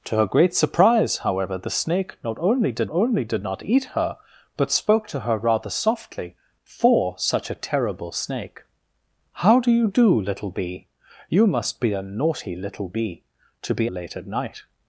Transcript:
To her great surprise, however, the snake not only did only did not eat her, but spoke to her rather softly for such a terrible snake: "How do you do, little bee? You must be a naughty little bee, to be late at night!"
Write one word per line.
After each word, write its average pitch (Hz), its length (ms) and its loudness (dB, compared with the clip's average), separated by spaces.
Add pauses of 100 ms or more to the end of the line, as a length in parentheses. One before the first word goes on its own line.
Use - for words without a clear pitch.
To - 100 -4
her 110 100 4
great 151 300 2
surprise, 220 600 2
however, 95 420 -2
the 107 100 -6
snake 185 540 -4
not 113 160 -6
only 190 320 2
did 117 200 -2
only 190 340 0
did 107 180 -2
not 98 220 -4
eat 254 220 2 (100)
her, 87 220 0 (380)
but 139 140 0
spoke - 380 2
to 131 140 -6
her 113 140 0
rather 110 340 0
softly - 680 -4 (280)
for 127 540 2
such - 320 -2
a 101 60 -2
terrible 101 560 -4
snake: - 500 -8 (680)
"How 226 300 4
do 240 100 2
you 233 180 4
do, 196 300 4
little 98 320 -4
bee? 90 360 -6 (420)
You 208 180 4
must 135 320 -2
be 107 140 2
a 98 80 -2
naughty 101 540 -4
little 95 340 -6
bee, 104 340 -4 (380)
to - 120 -4
be 113 160 0
late 90 280 -8
at 92 120 -10
night!" 113 380 -6 (240)